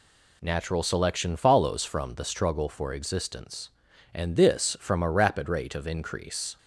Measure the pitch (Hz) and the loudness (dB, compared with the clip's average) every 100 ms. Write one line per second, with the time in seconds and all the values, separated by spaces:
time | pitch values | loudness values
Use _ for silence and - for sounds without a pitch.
0 | _ _ _ _ 82 82 - 87 - 90 | _ _ _ _ -2 -2 0 -2 0 2
1 | 90 - 90 82 131 135 76 - - 85 | 2 2 -4 2 6 6 4 -4 -4 -4
2 | 65 60 71 - 90 76 73 - 69 69 | -6 -8 -8 0 0 0 -4 -4 -6 -6
3 | 71 92 - - - - - _ _ - | -4 -4 -4 -10 -14 -14 -14 _ _ -20
4 | - - 85 85 185 - - - - 90 | -14 -6 -2 6 6 6 -4 -4 0 0
5 | 85 85 104 - 76 82 65 76 73 82 | 2 4 4 2 -2 -2 -2 -6 -6 -6
6 | - - - - - - | -6 -10 -10 -10 -10 -10